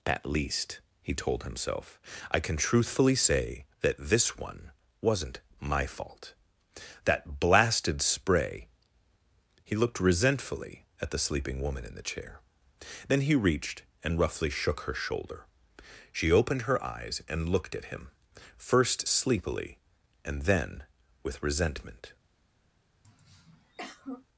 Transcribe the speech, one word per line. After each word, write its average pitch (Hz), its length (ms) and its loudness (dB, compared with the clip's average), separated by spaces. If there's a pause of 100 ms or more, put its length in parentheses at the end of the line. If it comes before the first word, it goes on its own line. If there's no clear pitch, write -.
"At - 200 -2
least," 71 540 -4 (240)
he - 100 -4
told 64 300 -2
himself, - 560 -8 (320)
"I 85 80 2
can 80 180 -2
truthfully 131 580 4
say 62 500 0 (160)
that - 180 2
this 76 380 2
one - 340 -12 (280)
wasn't 104 420 0 (180)
my 71 260 0
fault. - 480 -14 (720)
That 73 340 0
blasted 92 640 4
spray" 65 680 0 (960)
He - 120 -4
looked 117 240 2
resentfully 92 840 2 (140)
at - 120 -6
the 67 80 -2
sleeping 67 420 -2
woman 67 240 -4
in 50 100 -14
the 50 80 -14
chair. - 380 -10 (680)
Then 139 140 4
he 147 140 4
reached 90 480 2 (200)
and 82 160 0
roughly 80 300 2
shook - 320 -2
her - 120 -6
shoulder. - 520 -6 (680)
She - 200 2
opened 123 320 6
her 127 200 0
eyes 57 460 -8
and 80 200 -2
looked 92 260 0
at - 100 -8
him, - 260 -12 (460)
first - 520 2
sleepily 60 720 -2 (460)
and 73 180 -6
then 76 420 0 (380)
with - 200 -6
resentment. 73 680 -4 (2250)